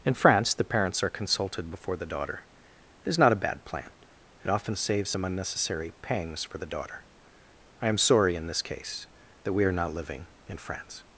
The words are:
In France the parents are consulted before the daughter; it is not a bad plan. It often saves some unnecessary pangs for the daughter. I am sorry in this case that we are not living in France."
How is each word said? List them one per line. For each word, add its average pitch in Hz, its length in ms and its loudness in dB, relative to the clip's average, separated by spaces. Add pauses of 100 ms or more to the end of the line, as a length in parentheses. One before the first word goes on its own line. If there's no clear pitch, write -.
In 131 120 2
France 117 380 6
the - 100 0
parents 95 400 0
are 92 60 0
consulted 92 600 -2
before 82 260 -4
the 85 120 -6
daughter; 73 340 -6 (640)
it - 40 0
is 170 100 0
not 131 120 10
a 110 40 6
bad 92 300 -4
plan. - 240 -8 (540)
It - 60 -2
often 107 260 0
saves 101 360 -2
some 95 160 -2
unnecessary 92 640 -4 (100)
pangs 82 440 -4
for - 120 -12
the 82 100 -8
daughter. 78 360 -10 (800)
I 117 80 2
am 107 80 2
sorry 98 400 6
in 82 100 -6
this 82 160 -4
case - 460 -10 (340)
that 101 100 -2
we 101 120 4
are 95 80 4
not 85 200 0
living 78 340 -8 (200)
in 69 100 -10
France." - 460 -12 (160)